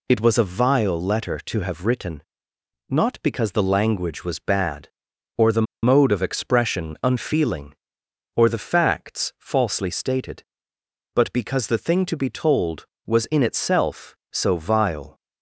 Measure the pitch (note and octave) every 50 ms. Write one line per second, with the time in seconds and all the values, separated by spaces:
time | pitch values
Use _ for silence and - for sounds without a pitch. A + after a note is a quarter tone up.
0 | _ - B2+ G#2+ G#2+ A#2 G#2+ B2 G#2+ F2+ F2+ G2 B2 B2+ C#3 B2+ A2 G2 F2 E2+
1 | F2 F#2+ G#2 A2 - F2+ D#2+ D2 - - - G#2+ F2+ F#2+ E2+ - F2 A2 B2+ -
2 | - F2+ D#2+ D#2 _ _ _ _ _ _ _ _ _ _ _ _ _ _ C3 D3
3 | G3 B3 - - - D3+ - - A#2 G2+ - A2 F#2+ F#2+ F#2+ G2 G#2+ A2+ A2 F2+
4 | F2+ F2 D2+ - - F2+ E2 - _ - G2 G2 F#2 D#2+ D2 D2 - _ _ _
5 | _ _ _ _ _ _ _ - A2+ A2+ G#2 A2+ A2 - _ _ - B2 C3+ C#3+
6 | C#3+ A#2+ G#2 E2+ F#2 - - - - _ B2 A#2+ A#2+ - - G2 E2 D#2+ D#2 -
7 | - B2+ B2+ A#2+ - - D3 D#3+ D3+ A#2+ F2+ D2 C#2+ C#2 - _ _ _ _ _
8 | _ _ _ _ _ _ _ - A#2 A2+ A#2 G#2+ - - - F3 E3 A#2+ D#2+ -
9 | _ - _ - - - _ _ _ - - C3+ B2 G#2+ - - G2+ F#2 - -
10 | - C3 B2+ C3 B2 - D2 - _ _ _ _ _ _ _ _ _ _ _ _
11 | _ _ _ A#2+ A#2 - - B2+ A2 - C#3 C3+ A#2+ - A#2 A2 _ - E3+ F#3
12 | F#3 F3 F3 C#3 C#3 B2 - - - D#3+ C#3+ A2+ F2+ E2+ E2 - - _ _ _
13 | _ - A2+ A#2 G#2+ - D#3 D3 B2+ A2 - - - - F#3 E3+ G#2 D2+ - -
14 | - - _ _ _ _ - - - G#2 F#2 E2 D#2 F2+ A2 A2 G#2+ F#2+ D#2+ D2
15 | C#2+ C#2+ - _ _ _ _ _